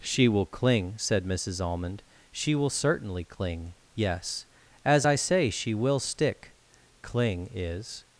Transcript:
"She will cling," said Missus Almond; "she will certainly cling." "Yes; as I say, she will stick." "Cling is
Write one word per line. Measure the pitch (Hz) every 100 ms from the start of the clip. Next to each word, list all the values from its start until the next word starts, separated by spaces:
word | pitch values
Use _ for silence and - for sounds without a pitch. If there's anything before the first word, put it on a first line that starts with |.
"She | - - 123
will | 104 95
cling," | - 127 117 90 107
said | - 104 90
Missus | 92 - 90
Almond; | 90 87 87 98 - - -
"she | - 151 147
will | 143
certainly | - 143 165 104 90 85
cling." | - 92 82 85 87 _ -
"Yes; | 101 87 - - - _ _ - 135
as | 147 147
I | 143
say, | - 185 131
she | - -
will | 107 127 139
stick." | - - 143 - - _ _ - _ _
"Cling | - 120 120 90 90
is | 101 85 87 117 - _